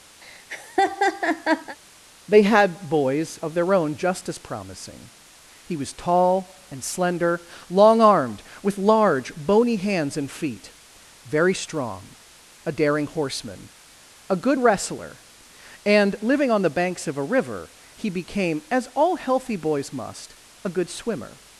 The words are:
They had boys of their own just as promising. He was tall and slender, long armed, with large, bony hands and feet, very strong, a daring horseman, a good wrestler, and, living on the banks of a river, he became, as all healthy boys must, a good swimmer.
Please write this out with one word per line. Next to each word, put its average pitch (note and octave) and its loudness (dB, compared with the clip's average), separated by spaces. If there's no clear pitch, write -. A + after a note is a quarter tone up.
They G#3 8
had G3+ 4
boys D3 0
of D#3 -8
their F3 2
own D#3+ 2
just F3+ -4
as E3+ -8
promising. G2 -14
He F3+ -6
was C3+ -8
tall F3+ 0
and C3 -12
slender, F3 -2
long A3 6
armed, D3+ 4
with G3 -2
large, G3 2
bony G#3+ 2
hands F3 -2
and C#3 -6
feet, A#2+ -8
very D#3+ 2
strong, A2+ -8
a E3 -4
daring D3 0
horseman, B2 -8
a G3 2
good C4 0
wrestler, F#3+ 0
and, G3+ 4
living C4+ 2
on G#3+ 2
the E3+ 2
banks F3 -4
of C#3+ -6
a C#3+ -4
river, C3+ -4
he G#3+ -4
became, E3+ -4
as B3 -2
all D#4+ 2
healthy B3+ -2
boys D3+ -2
must, G2+ -12
a G3+ -4
good F3 -4
swimmer. B2 -10